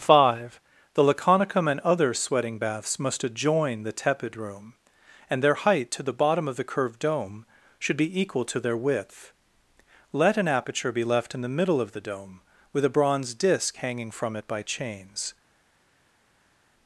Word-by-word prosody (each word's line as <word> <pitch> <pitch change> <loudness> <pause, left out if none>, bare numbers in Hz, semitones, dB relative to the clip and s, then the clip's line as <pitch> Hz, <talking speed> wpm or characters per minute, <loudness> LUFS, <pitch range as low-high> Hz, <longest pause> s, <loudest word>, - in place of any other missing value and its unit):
Five, 120 -6 +6 0.4
The 150 - +6
Laconicum 180 +4 +4
and 140 0 0
other 170 -8 +3
sweating 115 -4 -1
baths 110 -2 -3
must 135 -2 -2
adjoin 135 -1 0
the 110 - -5
tepid 125 -2 -2
room, 105 0 -12 0.6
and 135 -1 -1
their 145 0 +7
height 180 -8 +2
to - - -3
the 130 -3 -5
bottom 155 +2 +3
of 135 - -4
the 130 - -4
curved 125 -3 -3
dome 115 -7 -3 0.3
should - - -1
be 160 +5 0
equal 185 -10 -1
to 130 - -3
their 120 -1 -1
width. 120 -4 -3 0.8
Let 190 +9 +4
an 205 -5 +2
aperture 125 -1 -1
be 120 0 -1
left 120 +2 0
in 130 - -6
the 125 +2 -5
middle 180 -4 +2
of 110 -4 -3
the 105 - -10
dome 95 -3 -11 0.3
with 140 - 0
a 145 - +5
bronze 140 -3 +1
disc 190 +9 +2
hanging 120 -3 -6
from 110 +1 -5
it 105 - -9
by 110 -2 -5
chains. 105 -4 -6
125 Hz, 170 wpm, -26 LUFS, 115-145 Hz, 0.8 s, their